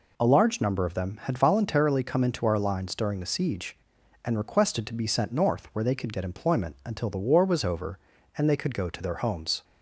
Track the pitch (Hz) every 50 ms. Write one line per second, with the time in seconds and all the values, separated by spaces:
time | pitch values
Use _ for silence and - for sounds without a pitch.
0 | _ _ _ _ 117 120 135 160 214 233 - - 110 104 98 95 92 85 87 95
1 | 92 95 104 - - - 131 123 135 147 185 220 214 - - 147 151 151 139 135
2 | 127 - - 135 127 123 117 - - 110 107 104 101 101 98 95 95 95 - -
3 | 110 104 101 95 90 - - - 185 175 107 87 - - - _ _ _ _ _
4 | _ _ _ _ - 120 117 107 104 - - 202 214 - - - 107 - 113 117
5 | 113 110 - - 107 - 113 143 190 180 85 80 - - _ 107 110 123 131 -
6 | - 113 101 95 92 92 87 - - 165 170 123 90 87 - - - 131 113 -
7 | 123 104 92 95 98 117 147 175 190 190 180 156 - 90 87 80 80 82 92 _
8 | _ _ _ _ _ _ _ - 147 156 147 - - 139 117 - 92 87 - -
9 | - 90 85 - - 117 98 82 80 - - - _ _ _ _